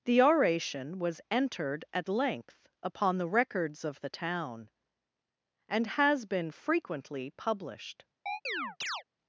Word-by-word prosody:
The 245 Hz, +1 st, +7 dB
oration 165 Hz, -, +4 dB
was 175 Hz, -3 st, -2 dB
entered 180 Hz, -, 0 dB
at 180 Hz, 0 st, -2 dB
length 220 Hz, -, -2 dB
upon 185 Hz, 0 st, +1 dB
the 175 Hz, -, -1 dB
records 180 Hz, -, +1 dB
of 145 Hz, -2 st, -5 dB
the 140 Hz, -, -7 dB
town, 160 Hz, -12 st, -5 dB, 1.0 s
and 220 Hz, +3 st, +2 dB
has 285 Hz, 0 st, +4 dB
been 185 Hz, -5 st, -2 dB
frequently 150 Hz, -, -3 dB
published. 220 Hz, +4 st, -5 dB
180 Hz, 110 wpm, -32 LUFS, 150-235 Hz, 1.0 s, The